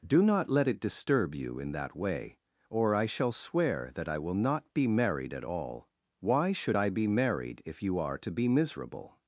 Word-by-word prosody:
Do 160 +7 +6
not 205 -3 +4
let 140 0 +4
it 120 -6 +1
disturb 75 - 0
you 65 -2 -6
in 70 +1 -6
that - - -6
way, - - -4 0.3
or 110 -1 +3
I 105 +1 +3
shall 120 +3 0
swear 120 - -1
that - - -6
I 75 - -1
will 85 +4 -4
not 145 +10 0
be 140 -4 +3
married 110 - +1
at - - -7
all. - - -6 0.3
Why 145 +10 +3
should 115 - 0
I 100 0 +3
be 105 +2 0
married 105 - 0
if 80 +4 -11
you 95 -2 0
are 70 -4 -2
to - - -6
be 120 +1 0
miserable?" 125 - -1
110 Hz, 205 wpm, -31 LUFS, -, 0.3 s, Do